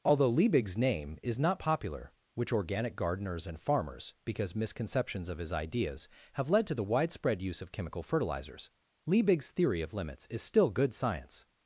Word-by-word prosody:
Although 145 -4 +6
Liebig's 120 - +4
name 80 - 0
is 120 -2 -2
not 170 +7 +2
popular 155 -1 -2 0.2
which 120 +1 -3
organic 110 +1 -1
gardeners 90 -1 -3
and 80 -2 -9
farmers - - -2
because 105 -5 -3
misconceptions 110 -3 -1
of 90 - -6
his 85 0 -5
ideas 80 -1 -2 0.3
have 135 +1 -3
led 210 +4 +5
to - - -1
the 110 - -1
widespread 115 - +1
use 95 -3 -3
of - - -11
chemical - - -6
fertilizers, - - -3 0.3
Liebig's 190 - +4
theory 175 - +2
of 80 - -7
limits 75 -5 -5
is - - -2
still - - +6
good 135 -3 +2
science. - - 0
110 Hz, 170 wpm, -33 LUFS, 90-140 Hz, 0.3 s, Although